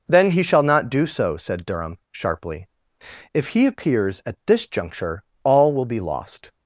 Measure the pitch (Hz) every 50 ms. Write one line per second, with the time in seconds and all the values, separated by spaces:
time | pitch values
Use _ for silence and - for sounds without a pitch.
0 | _ - 165 180 190 202 170 185 175 - - 151 147 147 147 151 - 120 131 135
1 | 160 151 - - 113 87 76 73 - - 95 90 87 - 92 82 82 80 85 _
2 | _ _ - - - 95 82 - - 85 80 76 95 _ _ _ _ _ _ _
3 | - - - - - _ - 160 135 - - 226 262 269 - - - 165 127 110
4 | 101 98 95 - _ 117 98 _ _ - 220 226 - _ - - 85 85 - -
5 | - 85 82 95 _ _ _ _ _ 135 135 139 143 151 147 135 127 117 117 110
6 | 92 80 73 64 - - - - - - _ _ _